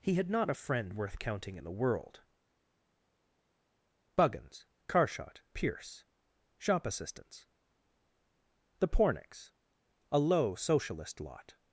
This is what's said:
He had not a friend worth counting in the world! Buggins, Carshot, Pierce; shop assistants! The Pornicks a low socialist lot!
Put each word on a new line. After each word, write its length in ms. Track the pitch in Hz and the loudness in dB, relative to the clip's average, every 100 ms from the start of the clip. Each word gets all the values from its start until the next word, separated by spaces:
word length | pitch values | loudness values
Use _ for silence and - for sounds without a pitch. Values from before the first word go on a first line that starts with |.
He 140 | - | 2
had 140 | 180 180 | 0 0
not 200 | 226 208 | 0 0
a 60 | |
friend 400 | 139 - 127 98 | -2 -2 -2 -2
worth 240 | 101 101 - | -4 -4 -4
counting 380 | 123 104 - | -4 -4 -6
in 100 | 92 | -10
the 60 | 85 | -8
world! 500 | 95 127 95 - - _ _ _ _ _ _ _ _ _ _ _ _ _ _ _ _ _ _ _ - | 0 0 0 -4 -20 _ _ _ _ _ _ _ _ _ _ _ _ _ _ _ _ _ _ _ 2
Buggins, 480 | 156 82 - - _ _ - | 2 2 -14 -20 _ _ 0
Carshot, 560 | 180 135 - - - _ | 2 2 -2 -14 -18 _
Pierce; 520 | - - - - - _ _ _ _ _ _ | -4 -2 -2 -14 -18 _ _ _ _ _ _
shop 300 | - 180 - | 0 2 0
assistants! 600 | - 82 - - - _ _ _ _ _ _ _ _ _ _ _ _ _ _ | -6 -8 -12 -20 -20 _ _ _ _ _ _ _ _ _ _ _ _ _ _
The 100 | 185 | 2
Pornicks 640 | - 202 - - - - _ _ _ _ _ _ | 6 6 4 -8 -20 -20 _ _ _ _ _ _
a 80 | 147 | 2
low 360 | 151 175 117 | 4 4 2
socialist 680 | 90 - 156 - 80 78 - | 0 2 2 2 -8 -8 -10
lot! 360 | 76 62 - - _ | -12 -12 -20 -20 _